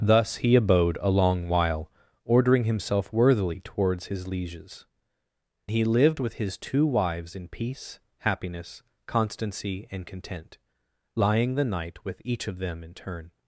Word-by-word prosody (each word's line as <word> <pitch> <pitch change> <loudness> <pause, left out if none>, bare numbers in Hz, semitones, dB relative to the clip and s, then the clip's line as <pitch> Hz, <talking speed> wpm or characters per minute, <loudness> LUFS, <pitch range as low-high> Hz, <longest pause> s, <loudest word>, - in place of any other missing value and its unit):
Thus 110 +1 +5
he 120 0 +5
abode 90 -8 +5
a 100 - +1
long 90 -2 +3
while, 85 -2 0 0.3
ordering 125 +1 +5
himself 100 -2 -1
worthily 110 -8 +4
towards 95 -2 -2
his 95 -2 -6
lieges; 90 -3 -8 0.9
he 115 +1 +2
lived 130 +8 +4
with 120 -4 -3
his 100 -4 -4
two 145 +3 +1
wives 90 - -1
in 90 -2 -10
peace, 120 +7 -8 0.2
happiness, 85 -1 -4 0.2
constancy 105 -3 -3
and 95 -2 -8
content, 95 -3 -11 0.6
lying 115 +5 +2
the 145 +1 +1
night 85 -7 -6
with - - -9
each 120 -3 -4
of 100 - -6
them 90 -3 -6
in 80 +1 -16
turn. 85 -4 -10
100 Hz, 145 wpm, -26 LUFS, 90-115 Hz, 0.9 s, Thus